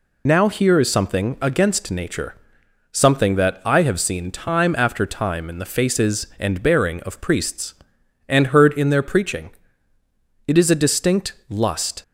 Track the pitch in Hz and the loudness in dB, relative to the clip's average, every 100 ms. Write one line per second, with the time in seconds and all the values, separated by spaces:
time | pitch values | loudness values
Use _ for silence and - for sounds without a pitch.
0 | _ _ 139 165 208 - 196 175 127 110 | _ _ 0 2 2 2 2 4 2 0
1 | 95 92 104 139 135 135 202 196 - 90 | 0 -2 -4 -4 -4 0 0 0 -6 -6
2 | 82 - 71 - _ _ _ _ _ - | -6 -8 -10 -12 _ _ _ _ _ 2
3 | 139 139 101 95 95 - 113 147 156 90 | 4 4 0 2 0 -2 0 2 2 -2
4 | - 90 87 - - 170 175 147 123 - | -4 -4 -6 -10 -4 0 0 0 -2 -2
5 | 98 - 104 85 82 85 90 - 127 - | -4 -2 -4 -4 -8 -10 -6 -2 -2 0
6 | 107 104 - - 101 92 131 165 90 85 | 0 0 -8 -6 -4 -2 0 2 0 -4
7 | - - - 131 - - - _ _ _ | -12 -10 -2 -2 -2 -10 -14 _ _ _
8 | _ _ - 139 135 151 147 143 143 143 | _ _ -2 0 4 6 6 4 0 0
9 | 139 190 202 82 80 - _ _ _ _ | 0 -2 -2 -8 -12 -20 _ _ _ _
10 | _ _ _ _ - 160 170 156 147 - | _ _ _ _ 0 2 4 2 2 0
11 | 180 196 - - _ 104 110 80 - - | 0 0 -4 -16 _ -2 -2 -2 -8 -10
12 | _ | _